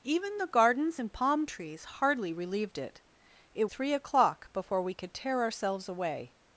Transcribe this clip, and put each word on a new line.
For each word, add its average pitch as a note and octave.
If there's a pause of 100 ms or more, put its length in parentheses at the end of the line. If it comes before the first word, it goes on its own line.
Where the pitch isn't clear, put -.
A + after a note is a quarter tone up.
Even F#4
the F#4+
gardens B3
and A3+
palm D4
trees D#3+
hardly B3+
relieved F#3
it. - (520)
It G#3+
three C4+
o'clock B3+
before F#3+
we F#3
could F#3
tear C4
ourselves G3
away." D#3+ (220)